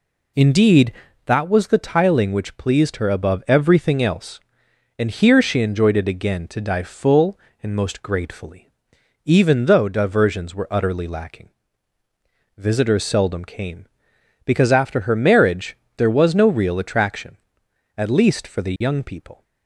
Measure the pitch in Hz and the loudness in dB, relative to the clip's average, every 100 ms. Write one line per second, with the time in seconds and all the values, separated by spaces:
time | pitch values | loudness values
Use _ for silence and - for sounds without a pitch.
0 | _ _ _ - 139 143 220 160 120 - | _ _ _ 2 4 4 6 6 4 -4
1 | _ _ - 127 165 214 - 220 - 170 | _ _ -2 -2 0 -2 2 -2 0 0
2 | 185 147 98 98 92 - 127 135 156 - | 2 2 0 -2 -6 -8 -2 0 0 -2
3 | 107 98 95 95 - 139 151 175 - 139 | -4 -2 -2 -2 0 0 4 2 2 -2
4 | 117 85 - - _ _ _ _ _ - | -2 -4 -12 -20 _ _ _ _ _ -8
5 | 117 - 220 262 - 131 110 104 107 104 | -8 2 4 4 2 -2 -2 2 2 2
6 | 98 92 101 92 85 113 101 90 87 - | -2 -4 -4 -6 -8 -10 -6 -6 -8 -4
7 | 135 143 175 - _ _ 107 104 98 - | 2 2 2 -6 _ _ -8 -4 -6 -8
8 | - 95 85 - 80 92 _ _ _ _ | -6 -6 -6 -14 -20 -20 _ _ _ _
9 | _ _ - 180 170 131 127 196 101 101 | _ _ 2 2 4 2 4 2 2 -2
10 | 104 107 107 98 85 95 92 101 95 90 | -2 2 0 0 -10 -10 -6 -4 -2 -4
11 | 85 82 82 - - _ _ _ _ _ | -8 -10 -12 -20 -20 _ _ _ _ _
12 | _ _ _ _ _ - 101 113 113 101 | _ _ _ _ _ -6 -2 0 2 0
13 | - 107 95 87 87 - 95 85 - _ | 0 -2 -2 -4 -12 -12 -12 -12 -20 _
14 | _ _ _ _ - 127 123 131 135 131 | _ _ _ _ -4 0 2 2 0 -6
15 | 113 110 139 233 104 90 - - _ - | -4 0 2 4 2 0 -12 -18 _ -2
16 | 117 117 170 180 220 135 92 90 95 113 | 0 2 2 2 2 2 -2 -2 -4 -2
17 | 101 - - _ _ _ _ _ _ - | -2 -6 -18 _ _ _ _ _ _ -8
18 | 104 143 226 - - - 95 92 123 143 | -2 2 2 0 -8 -8 -6 -4 -4 -4
19 | 135 85 - - _ _ | -8 -16 -18 -20 _ _